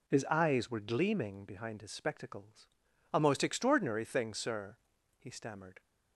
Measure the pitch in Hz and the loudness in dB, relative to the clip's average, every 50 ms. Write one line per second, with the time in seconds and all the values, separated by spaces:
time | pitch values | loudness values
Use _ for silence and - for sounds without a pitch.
0 | _ _ 147 139 135 - 156 156 170 156 139 123 107 - 120 110 104 107 117 123 | _ _ 2 2 4 4 4 4 4 4 4 2 2 -2 -6 -6 -4 -2 0 2
1 | 175 202 220 185 117 101 98 98 101 - 104 92 113 113 110 101 107 98 - - | 2 2 2 0 -2 -4 -6 -10 -12 -12 -12 -10 -10 -10 -10 -10 -12 -14 -14 -6
2 | _ 156 151 - - - - 104 98 104 _ - - _ _ _ _ _ _ _ | _ -6 -6 -6 -14 -14 -14 -16 -16 -18 _ -20 -20 _ _ _ _ _ _ _
3 | _ _ - 160 151 147 135 - - 151 - - - 262 294 285 196 127 104 110 | _ _ 2 4 6 6 6 4 2 0 0 0 2 4 4 4 2 0 -2 -2
4 | 113 - - 139 117 110 104 - - 127 113 107 101 98 117 _ _ _ _ _ | -4 0 0 -2 -2 0 -6 -6 -4 -4 -4 -4 -6 -10 -16 _ _ _ _ _
5 | _ _ _ _ _ 131 - - - 117 107 98 95 95 92 - _ _ _ _ | _ _ _ _ _ -16 -14 -12 -12 -12 -12 -12 -14 -18 -20 -20 _ _ _ _
6 | _ _ _ | _ _ _